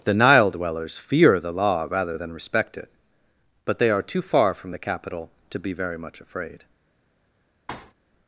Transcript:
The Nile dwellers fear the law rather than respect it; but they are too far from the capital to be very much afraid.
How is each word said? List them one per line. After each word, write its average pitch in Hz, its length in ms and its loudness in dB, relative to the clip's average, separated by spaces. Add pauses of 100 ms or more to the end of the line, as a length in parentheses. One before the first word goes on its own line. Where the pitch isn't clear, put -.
The 101 120 2
Nile 120 340 8
dwellers 82 480 -6
fear 135 420 4
the 85 140 -6
law 92 340 0
rather 87 300 -4
than 82 160 -8
respect 104 460 -4
it; - 120 -14 (760)
but 107 140 -2
they 117 120 4
are 101 120 0
too - 180 -6
far 107 340 2
from - 160 -14
the 82 80 -12
capital 85 540 -8 (180)
to 101 100 -8
be 92 140 -6
very 87 240 -6
much 80 240 -14
afraid. - 440 -12 (1600)